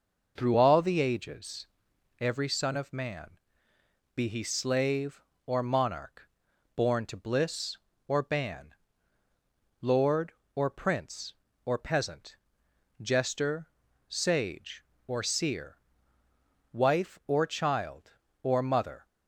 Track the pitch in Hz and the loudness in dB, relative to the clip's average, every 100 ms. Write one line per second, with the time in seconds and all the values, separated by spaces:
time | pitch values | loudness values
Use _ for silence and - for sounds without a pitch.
0 | _ _ _ - 123 117 131 156 170 175 | _ _ _ -2 2 6 8 8 4 0
1 | 135 117 - - - - - _ _ _ | 0 -2 -6 -14 -14 -14 -16 _ _ _
2 | _ _ 123 123 139 - 139 139 135 131 | _ _ -2 -2 -4 -2 -2 -2 -6 -8
3 | 127 90 76 - _ _ _ _ _ _ | -8 -10 -14 -20 _ _ _ _ _ _
4 | _ - 117 113 104 - 131 127 135 139 | _ -4 -2 -2 -4 -4 0 0 2 0
5 | 139 - _ _ - 127 123 131 123 80 | -4 -10 _ _ -4 -2 2 2 2 -2
6 | 69 - - _ _ _ _ - 120 117 | -12 -20 -20 _ _ _ _ 0 2 2
7 | 110 98 113 127 160 - - - _ _ | -2 -10 -2 0 0 -4 -10 -12 _ _
8 | - 143 135 147 127 71 76 _ _ _ | -2 -2 0 -4 -4 -10 -16 _ _ _
9 | _ _ _ _ _ _ _ _ 123 127 | _ _ _ _ _ _ _ _ 2 4
10 | 135 156 165 _ _ - 139 - 190 143 | 4 2 -2 _ _ -4 -4 -2 -2 -2
11 | - - - _ _ _ - 123 - 156 | -4 -14 -14 _ _ _ -4 -4 0 -2
12 | 117 80 - _ _ _ _ _ _ _ | -2 -10 -20 _ _ _ _ _ _ _
13 | 107 127 127 - 147 156 160 _ _ _ | 0 2 0 -2 -4 -4 -10 _ _ _
14 | _ - - 165 101 76 - - _ _ | _ -2 2 2 0 -8 -16 -20 _ _
15 | - 120 - - 165 95 71 _ _ _ | -6 -4 -2 -2 -2 -4 -8 _ _ _
16 | _ _ _ _ _ _ _ 113 131 160 | _ _ _ _ _ _ _ 2 4 4
17 | 185 - - 143 160 - 156 131 85 69 | 0 -12 0 0 0 0 0 0 -4 -12
18 | _ _ _ _ 131 127 131 131 104 65 | _ _ _ _ 0 0 2 0 0 -10
19 | _ _ | _ _